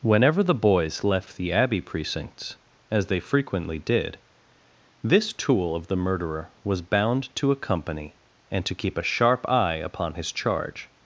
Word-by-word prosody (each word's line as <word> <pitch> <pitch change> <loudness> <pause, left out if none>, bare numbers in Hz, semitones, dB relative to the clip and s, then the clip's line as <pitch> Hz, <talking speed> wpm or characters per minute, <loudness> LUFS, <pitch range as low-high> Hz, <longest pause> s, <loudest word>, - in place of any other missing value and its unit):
Whenever 125 - +5
the 180 -3 +3
boys 95 -9 +2
left 95 -2 0
the 90 -1 -3
abbey 115 -1 +3
precincts, 80 -3 -6 0.3
as 105 -3 +1
they 95 -2 0
frequently 95 - -1
did, 75 - -1 0.9
this 215 +5 +4
tool 90 - +1
of 85 0 -7
the 95 - -1
murderer 85 -4 -2
was 95 -3 -1
bound 115 +9 +1
to 140 -1 +2
accompany 80 - -4 0.3
and - - -2
to - - -1
keep - - -4
a - - -1
sharp 120 +1 +3
eye 115 -10 +3
upon 80 - -5
his - - -4
charge. - - -3
100 Hz, 155 wpm, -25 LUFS, 85-125 Hz, 0.9 s, Whenever